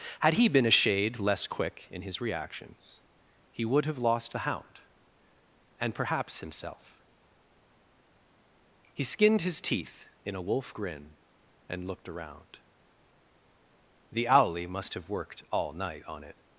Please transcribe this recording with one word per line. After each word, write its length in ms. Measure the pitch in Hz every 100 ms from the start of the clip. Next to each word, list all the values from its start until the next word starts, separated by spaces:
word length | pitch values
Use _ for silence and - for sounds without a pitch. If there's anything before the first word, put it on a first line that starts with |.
| - -
Had 140 | 160
he 120 | 160 233
been 180 | 139
a 60 | 117
shade 480 | - 113 98 107 120
less 280 | 101 98 -
quick 400 | - 85 - -
in 120 | 92
his 200 | 95 90
reactions, 800 | 120 82 76 - - - - - _ _ _ _ _
he 140 | -
would 200 | 113 139
have 120 | 147 139
lost 360 | 120 117 -
the 80 | 120
hound 400 | 147 101 - - - _ _ _ _ _ _ _ _ _
and 160 | 117 107
perhaps 440 | 120 151 - -
himself. 640 | 82 - 85 - - - _ _ _ _ _ _ _ _ _ _ _ _ _ _ _ _ _ _ _
He 100 | -
skinned 380 | 135 - 214 220
his 200 | 170 156
teeth 460 | - 107 73 - - _ -
in 100 | 95
a 60 |
wolf 340 | 90 123 131
grin 460 | - 95 76 73 76 _ _ _ _ -
and 180 | 92 90
looked 220 | 90 -
around. 500 | 85 80 73 - - _ _ _ _ _ _ _ _ _ _ _ _ _ _ _
The 180 | 113 117
owlie 380 | 139 107 85 87
must 260 | 95 -
have 160 | - 82
worked 340 | 101 80 - -
all 220 | 101 78
night 320 | 78 92 78 76
on 160 | 78
it. 140 | 73 - _